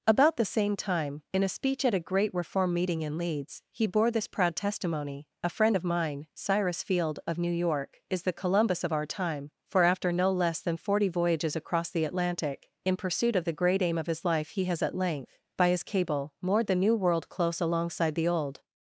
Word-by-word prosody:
About 275 +9 +6
the 230 - +3
same 205 0 +1
time, 155 -7 -2
in 190 +1 +2
a 195 - +1
speech 270 +7 -1
at 245 - +4
a 190 - +3
great 190 +4 0
Reform 180 +1 0
Meeting 175 -2 0
in 155 +1 -4
Leeds, 155 -5 -4
he 225 - 0
bore 215 +3 +3
this 225 -2 -1
proud 175 -4 +1
testimony: 155 -8 -3 0.2
"A 175 - +1
friend 215 +3 +3
of 185 - +1
mine, 160 -4 -2
Cyrus 195 -3 0
Field, 170 -5 0
of 170 - -2
New 175 0 0
York, 170 -5 -1
is 185 -2 -2
the 180 -2 -2
Columbus 185 -1 +2
of 165 - -1
our 150 0 0
time, 150 -4 -4 0.2
for 190 -2 +4
after 180 0 +3
no 180 +2 +3
less 175 -3 0
than 170 -2 -1
forty 205 +2 +1
voyages 170 -3 0
across 170 +1 -1
the 165 -3 0
Atlantic, 175 -4 -3
in 185 0 +3
pursuit 200 +5 0
of 185 - +3
the 165 -3 -3
great 185 +2 +3
aim 170 -2 +1
of 160 - -4
his 165 +1 -3
life, 160 -3 +1
he 190 -3 -1
has 175 -3 -1
at - - 0
length, 170 -8 -3 0.2
by 180 - +5
his 180 -1 +2
cable, 155 -7 -1
moored 205 +4 +1
the 185 -1 +3
New 220 +3 +5
World 175 -6 +1
close 170 -2 -1
alongside 170 -2 0
the 165 +1 +1
Old." 150 -5 -2
175 Hz, 215 wpm, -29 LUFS, 165-190 Hz, 0.2 s, About